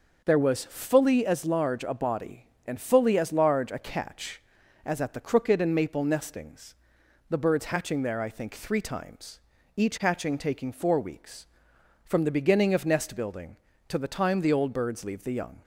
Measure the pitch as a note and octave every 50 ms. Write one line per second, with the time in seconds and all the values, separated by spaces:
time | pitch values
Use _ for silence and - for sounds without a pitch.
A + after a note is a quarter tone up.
0 | _ _ _ _ _ - D#3 D3+ C#3 C3+ B2+ - - - - - - - B3 C4+
1 | C#4 C4+ C4 B3 A3+ F#3+ F3 - - D#3+ E3 E3 D#3 C3 B2+ A#2 - - C3 A#2+
2 | C#3 B2 A2+ G#2+ - - - - - _ _ _ _ - B2+ - - - B3 C4
3 | B3 A#3 G#3 F3 E3 - D#3 D#3 D#3 D#3 C#3+ C3+ C3 - G2+ - - - - E3
4 | - - - - - - - - _ _ _ _ _ _ _ _ _ - D#3 -
5 | C#3+ A#2+ - A#2+ - - - A#3 A3+ - G#3 F3 F3+ E3 E3 D#3+ D#3+ D#3 - D3
6 | C#3+ D3 D#3 D3+ - - - - D2+ D#2 - - - - - _ _ _ _ _
7 | _ _ _ _ _ _ E3 D3 C3+ E3 D#3 D3 - - E3 F3+ - - E3 C#3+
8 | C3 B2 A2+ A2+ A2 A2 - - A#2+ G#2+ - - - - G#3+ G#3+ - - C3+ F#2
9 | - - - _ - - - _ _ _ _ _ _ _ _ - G#3+ A3+ - -
10 | G3+ F#3 F3 - - D#3+ C#3+ C#3+ - D3+ C3 - C3 B2+ B2 - - F3 E3+ D3
11 | G#2+ F#2 C#2 - - - - - - _ _ _ _ _ _ _ _ _ _ _
12 | _ - - E3+ D#3+ D3+ C#3+ D3 C#3 E3 G3 G#3 G3+ G3 F#3+ F3+ C#3+ D#3+ D#3 D3
13 | - - - B2 A2+ G2+ F#2 F#2 F2 D#2+ - _ _ _ _ _ _ _ - D3+
14 | C3 C#3 - - G3 F#3 F#3+ G3 E3 D#3 D3+ C#3 C#3 C3+ A#2 C3 A#2+ A#2+ A#2 -
15 | - G2+ G2 G2 - B2+ B2+ A#2+ E2 A#1+ - - _